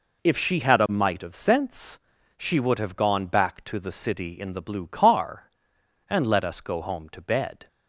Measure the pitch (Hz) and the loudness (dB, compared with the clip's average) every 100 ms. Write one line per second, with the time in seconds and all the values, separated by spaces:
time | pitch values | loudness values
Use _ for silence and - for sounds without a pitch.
0 | _ _ 170 143 - 180 123 120 104 104 | _ _ 2 2 0 0 4 6 6 4
1 | 98 85 87 - - 254 269 - - - | 0 0 -12 -4 2 2 2 -10 -16 -18
2 | _ _ _ _ - 160 123 113 104 92 | _ _ _ _ -2 0 2 0 -2 0
3 | 107 98 92 104 92 - - 107 92 - | 2 2 2 2 2 -4 -8 -8 -8 -6
4 | 120 101 85 87 98 90 85 101 85 - | -4 -4 -6 -8 -8 -8 -8 -8 -8 4
5 | 220 208 73 - _ _ _ _ _ _ | 4 4 -4 -10 _ _ _ _ _ _
6 | _ 196 120 101 90 - - 87 85 87 | _ -2 2 2 0 -8 -6 -6 -6 -8
7 | 78 - 87 120 113 - - _ | -10 -16 -4 -2 -2 -12 -20 _